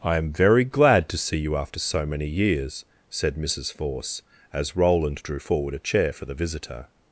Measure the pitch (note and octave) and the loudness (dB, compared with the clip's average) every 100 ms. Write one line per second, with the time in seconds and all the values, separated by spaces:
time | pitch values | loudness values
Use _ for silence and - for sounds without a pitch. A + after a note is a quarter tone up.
0 | F2 E2 D#2+ D2+ F#2+ A#2+ B2+ C3+ D3 G#2 | 2 0 0 4 6 6 4 4 6 6
1 | D#2+ - - D#2+ D2+ D2 C#2+ D#2+ - E2 | 2 -6 -4 -4 -2 -2 -4 -8 -4 -4
2 | D2+ D2 D2+ D#2+ G#2 D2+ C2+ - - _ | -2 -4 -4 0 2 0 -2 -10 -18 _
3 | _ - D#2+ C#2+ C#2+ - D2 - D2+ B1+ | _ -4 -4 -2 -6 -6 -8 -6 -6 -6
4 | - - _ _ _ C#2+ D2 F2+ F2 F2 | -8 -12 _ _ _ -6 -4 2 4 4
5 | D2+ D2 - C#2+ - D#2+ C#2+ C#2 - G#2 | 0 -4 -8 -8 -2 -2 -2 -6 -2 0
6 | D#2 - C2 C#2 E2+ D#2+ - B1 - _ | 0 -4 -12 -4 -4 -4 -10 -14 -14 _
7 | _ | _